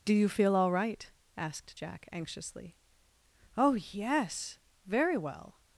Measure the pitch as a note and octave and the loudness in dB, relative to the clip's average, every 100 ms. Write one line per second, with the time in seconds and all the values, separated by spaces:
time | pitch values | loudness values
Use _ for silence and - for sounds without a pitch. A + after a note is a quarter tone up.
0 | - G#3 G3+ - G3 F#3+ F#3 F3+ A3 - | 4 4 4 4 4 6 4 2 -2 -6
1 | - _ _ - D#3+ D3 - - D#3 - | -14 _ _ -8 -8 -8 -16 -10 -10 -10
2 | - F3 E3 - - - F3 _ _ _ | -10 -10 -8 -10 -12 -14 -16 _ _ _
3 | _ _ _ _ _ - C#4 A#3+ - G3+ | _ _ _ _ _ 2 2 2 -4 -8
4 | A3 D4 G3 - - - _ _ F#3+ A3 | 0 0 0 -6 -12 -14 _ _ -2 0
5 | E4 C#4+ D3+ D#2+ - _ _ | 2 0 -4 -10 -16 _ _